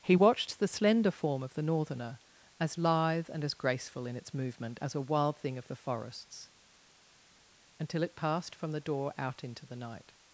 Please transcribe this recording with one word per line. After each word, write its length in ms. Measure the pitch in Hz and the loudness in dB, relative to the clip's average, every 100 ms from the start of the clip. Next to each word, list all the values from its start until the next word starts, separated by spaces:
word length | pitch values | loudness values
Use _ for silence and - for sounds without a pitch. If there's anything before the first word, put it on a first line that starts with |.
He 120 | - | 6
watched 460 | 180 202 247 - - | 8 8 6 -4 -2
the 80 | 202 | -2
slender 440 | - 208 226 202 | 2 4 6 4
form 320 | - 156 135 | 2 -2 -2
of 120 | 131 | -4
the 80 | - | -2
Northerner, 560 | 156 160 151 127 120 123 - - - - | 0 0 0 -4 -6 -10 -18 -20 -20 -4
as 200 | 165 - | -2 2
lithe 520 | 165 165 160 165 165 | 4 6 4 2 -2
and 140 | 160 | -4
as 100 | 147 | -4
graceful 520 | - 135 127 - 135 | 0 0 0 -4 -8
in 100 | 123 | -6
its 180 | 123 - | -8 -6
movement 460 | 139 131 - 117 120 | -4 -4 -4 -8 -6
as 140 | 143 | -4
a 80 | 147 | -4
wild 380 | 131 151 147 147 | 0 2 2 0
thing 180 | 139 127 | -6 -8
of 100 | - | -10
the 80 | |
forests, 760 | 127 - 117 117 - - - - - - - - - - - - - - - - - | -8 -4 -6 -6 -14 -16 -18 -18 -20 -20 -20 -20 -20 -20 -20 -20 -20 -20 -20 -20 -10
until 240 | 151 165 | -6 -2
it 120 | 170 | -2
passed 380 | - 160 165 - | -2 -2 -2 -4
from 180 | - 160 | -8 -6
the 80 | 151 | -4
door 340 | 147 139 139 - | -4 -4 -4 -4
out 260 | 135 - | -6 -6
into 220 | 131 117 | -12 -12
the 100 | 131 | -14
night. 380 | 123 120 110 - - - | -12 -12 -12 -18 -20 -20